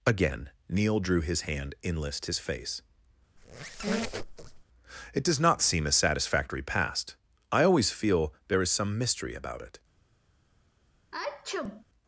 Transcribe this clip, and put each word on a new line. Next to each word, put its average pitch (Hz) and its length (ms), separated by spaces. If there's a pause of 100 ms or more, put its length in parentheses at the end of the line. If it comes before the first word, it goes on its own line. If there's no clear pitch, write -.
Again 78 440 (180)
Neil 107 320
drew 90 220
his 82 200
hand 69 420
inlist 76 420
his - 160
face. - 420 (2250)
"It 139 100
does 151 160
not 165 220
seem 78 240
a 71 60
satisfactory 69 720
past. - 540 (340)
I 123 120
always 170 280
feel 85 420 (140)
there 95 160
is 87 80
some 104 260
mystery 117 380
about 62 260
it." - 180 (2250)